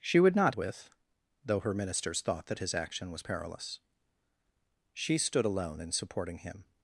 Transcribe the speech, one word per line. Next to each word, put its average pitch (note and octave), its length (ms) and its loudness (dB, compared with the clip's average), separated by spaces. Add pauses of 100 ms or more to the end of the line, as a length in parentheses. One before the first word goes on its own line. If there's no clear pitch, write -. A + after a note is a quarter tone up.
She - 160 6
would F#3 160 8
not F#3+ 200 4
with, - 360 -6 (520)
though G#2 180 2
her G#2+ 120 0
ministers F#2 480 -2
thought E2 260 -2
that - 120 -6
his F#2 160 -4
action F2 360 -4
was E2 120 -10
perilous. E2+ 580 -8 (1120)
She - 260 0
stood B2+ 280 2
alone F2 340 -2
in E2 120 -6
supporting F2+ 480 -4
him. F#2+ 240 -12 (200)